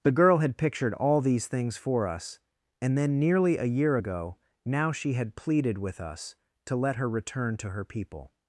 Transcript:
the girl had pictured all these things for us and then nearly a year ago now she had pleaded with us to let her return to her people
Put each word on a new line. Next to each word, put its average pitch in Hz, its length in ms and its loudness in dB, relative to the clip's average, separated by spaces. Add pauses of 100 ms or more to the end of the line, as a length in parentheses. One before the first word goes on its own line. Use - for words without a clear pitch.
the 143 80 6
girl 170 280 6
had 147 180 0
pictured 135 380 0
all 147 260 2
these 127 240 2
things 120 320 -4
for 120 300 0
us 85 320 -8 (420)
and 131 160 2
then 143 220 2
nearly 175 400 4
a 123 60 -2
year 135 320 2
ago 90 420 -4 (260)
now 147 300 -2
she - 180 -4
had 120 240 -2
pleaded 131 420 0
with 95 220 -6
us 80 360 -12 (320)
to 127 100 -2
let 131 180 -2
her 123 140 -2
return 113 480 -2
to 101 140 -8
her 101 120 -6
people 82 480 -10 (160)